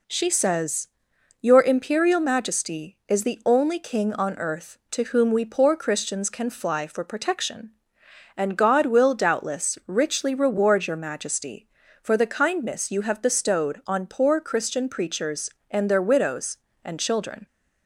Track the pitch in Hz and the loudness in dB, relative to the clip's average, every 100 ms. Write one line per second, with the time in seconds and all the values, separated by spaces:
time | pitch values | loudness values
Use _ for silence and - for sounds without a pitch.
0 | _ - 349 - 202 170 160 - - _ | _ -4 0 0 0 0 -2 -6 -10 _
1 | _ _ _ _ 233 254 262 262 - 302 | _ _ _ _ 6 8 8 0 0 2
2 | 339 349 302 254 220 - - 160 156 _ | 2 2 2 0 -2 -4 -6 -8 -10 _
3 | _ 202 240 - - 247 302 339 - 226 | _ 0 0 -2 2 4 4 -2 -4 -2
4 | 208 - 196 190 165 156 - - _ - | -2 -2 -4 -2 -6 -6 -10 -20 _ -6
5 | 233 247 233 226 226 - 269 311 - 208 | 0 2 4 2 -2 4 4 4 0 -2
6 | - 196 196 - 240 - 175 151 151 - | -2 -6 -6 -4 -6 -4 -4 -4 -4 -8
7 | 170 214 - - - - 226 _ _ _ | -8 -6 -4 -4 -6 -8 -18 _ _ _
8 | _ - - - 196 185 220 277 285 233 | _ -20 -16 -4 -2 2 4 4 4 4
9 | 262 240 180 156 151 151 - - - 190 | 4 2 0 0 -4 -6 -6 -6 -4 0
10 | 302 - 277 269 277 202 208 202 180 160 | 0 0 -4 0 0 4 4 4 0 -6
11 | 156 151 151 - 139 107 _ _ _ _ | -8 -10 -8 -8 -8 -14 _ _ _ _
12 | - 220 226 - 294 370 208 180 - 196 | 0 2 2 0 0 0 -4 -6 -4 -4
13 | 214 208 254 - - 180 147 147 - 190 | -2 -2 0 0 0 0 0 -4 -4 -4
14 | 190 - 262 311 311 226 220 254 254 - | -4 0 2 2 0 -4 -2 -4 -4 -4
15 | 170 - 156 151 - _ _ 208 202 196 | -6 -4 -6 -6 -10 _ _ -2 2 2
16 | 185 277 156 127 - - _ _ - 165 | 4 2 2 -4 -10 -12 _ _ -10 -6
17 | - 226 - - 208 _ _ _ | -2 -2 -4 -14 -18 _ _ _